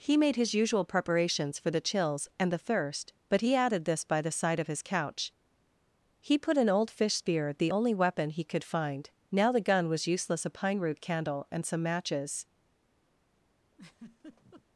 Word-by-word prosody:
He 295 0 +3
made 295 -2 +5
his 235 -3 +1
usual 220 -2 +3
preparations 170 -4 0
for 170 - -1
the 165 -1 -1
chills 150 -8 0
and 185 -2 +2
the 175 - 0
thirst, 165 -6 -3 0.2
but 200 0 +3
he 240 +3 +3
added 250 -10 +2
this 165 -2 0
by 155 - 0
the 160 +1 -3
side 165 +1 0
of 165 - -1
his 150 -2 -4
couch - - -3 0.9
he 295 - +4
put 320 +1 0
an 245 -6 +5
old 210 +4 +3
fish 215 -2 +1
spear 155 -5 0
the 165 +3 0
only 220 +6 +2
weapon 180 -5 +1
he 165 +1 -5
could 165 -1 -4
find, 145 -4 -4 0.2
now 205 +5 +4
the 240 - +3
gun 190 -3 +3
was 160 -1 -1
useless 170 0 -1
a 175 - -4
pine 195 +5 -2
root 155 -4 -3
candle 160 -5 -4
and 165 0 -5
some 165 0 -2
matches. 165 -4 -3
175 Hz, 185 wpm, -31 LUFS, 160-205 Hz, 0.9 s, made